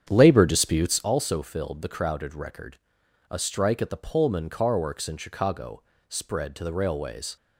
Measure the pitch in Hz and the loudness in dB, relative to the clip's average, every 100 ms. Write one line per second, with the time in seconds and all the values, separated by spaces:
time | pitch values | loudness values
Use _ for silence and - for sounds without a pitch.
0 | - 104 156 127 82 80 - 80 87 - | 2 8 10 10 6 4 2 0 0 0
1 | 104 135 - 82 69 82 73 76 - - | 0 -2 0 -6 -6 -8 -8 -8 -10 -4
2 | 82 78 76 76 71 - - - _ _ | -4 -4 -8 -10 -12 -12 -18 -18 _ _
3 | _ _ _ 92 - - 101 117 107 95 | _ _ _ -6 -6 0 0 2 -4 -6
4 | - 160 151 90 80 - 117 107 78 - | -4 0 2 0 -4 -2 0 0 -2 -6
5 | - 78 - - 98 90 62 53 _ _ | -8 -8 -12 -4 -4 -4 -12 -16 _ _
6 | _ - - 92 73 73 85 87 95 73 | _ -12 -6 -6 -6 -8 -6 -2 -2 -2
7 | 71 57 - - _ | -6 -10 -12 -14 _